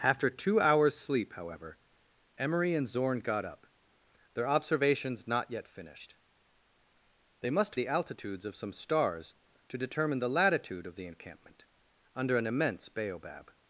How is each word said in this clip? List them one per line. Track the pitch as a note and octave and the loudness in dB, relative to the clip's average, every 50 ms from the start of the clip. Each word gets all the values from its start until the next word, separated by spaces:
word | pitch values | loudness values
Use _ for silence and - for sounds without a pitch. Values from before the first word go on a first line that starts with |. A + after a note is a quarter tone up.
| - | 4
After | C3 C3+ - - B2+ | 4 4 4 2 0
two | B2 - - F#3+ G#3 A3 | 0 0 0 2 4 6
hours' | - D#3 D3+ D3+ D3+ D3 - | 6 6 6 8 6 4 4
sleep, | - - - C#3 B2 G2 - - | 0 -4 0 0 0 0 -2 -8
however, | F2+ F2 E2+ E2 D#2 E2 D#2+ D#2 _ _ _ _ _ _ _ _ _ _ _ _ | -10 -10 -10 -10 -10 -12 -14 -16 _ _ _ _ _ _ _ _ _ _ _ _
Emery | - C3 D3+ E3 E3+ F3 F3 E3+ | -4 -2 0 0 0 0 2 0
and | D#3 C3+ | 0 -2
Zorn | A2 - B2 C3 C3 B2+ A#2+ | 0 0 0 2 2 0 0
got | - A#2+ G#2+ G#2 F#2+ | 0 0 -2 0 -2
up, | F2 D#2 _ - _ _ _ _ _ _ _ _ _ _ _ _ _ _ | -4 -10 _ -20 _ _ _ _ _ _ _ _ _ _ _ _ _ _
their | A#2 A#2+ | -4 0
observations | C3 C#3+ D#3 D3+ - E3 C3+ C#3+ C#3+ C#3+ - - C3 B2+ A2 - | 2 2 2 4 2 2 4 6 4 4 4 0 -4 -6 -6 -2
not | A2+ A#2 A#2+ - - | 0 0 0 0 -2
yet | A#2+ G#2+ - | -8 -8 -8
finished. | - _ G#2 E2+ D#2 D2 - - - - _ _ _ _ _ _ _ _ _ _ _ _ _ _ _ _ _ _ _ _ _ _ _ _ _ | -10 _ -16 -14 -14 -16 -18 -20 -20 -20 _ _ _ _ _ _ _ _ _ _ _ _ _ _ _ _ _ _ _ _ _ _ _ _ _
They | - A#2+ | -4 0
must | C#3 F#3+ G#3+ G#3 - | 2 2 0 0 0
the | C3 A#2+ | -2 -2
altitudes | A2+ C#3 E3+ F3 - G#2+ - - G2+ G2 F#2 G2 | 0 0 0 0 -2 -8 -8 -6 -8 -6 -6 -6
of | G#2 F#2+ | -8 -8
some | - - G2+ | -6 -8 -8
stars | - - - - D#3+ D#3 C#3+ G2 E2+ E2 E2 - - _ _ _ _ _ _ | -8 -10 -4 0 2 4 4 2 0 -4 -10 -14 -18 _ _ _ _ _ _
to | _ - | _ -6
determine | B2 B2+ B2 - D3+ D#3 D3+ C#3+ B2+ | -6 -6 -4 -2 -2 0 0 0 0
the | A#2+ B2 | 0 0
latitude | C3 E3 F#3+ G3 E3+ C#3+ - - F#2+ F2+ E2+ | 2 4 4 4 4 2 -2 -6 -10 -8 -8
of | F2+ E2+ | -10 -10
the | - F#2 | -10 -10
Encampment | F2 E2 _ - F2+ D#2 - _ - - - - _ _ _ _ _ _ _ _ _ _ | -10 -12 _ -16 -18 -18 -18 _ -20 -20 -20 -20 _ _ _ _ _ _ _ _ _ _
under | B2+ C3 B2+ B2+ | -4 0 2 2
an | A#2+ A2+ | 2 2
immense | A2 A#2 C3+ D#3+ C3+ F#2+ E2+ - | 2 0 2 0 0 -2 -4 -12
Baobab. | - _ A2 G#2+ G2+ F2+ E2 - D#2+ D2 D2 C#2 - _ _ _ | -10 _ -4 -4 -4 -4 -6 -10 -12 -14 -14 -16 -20 _ _ _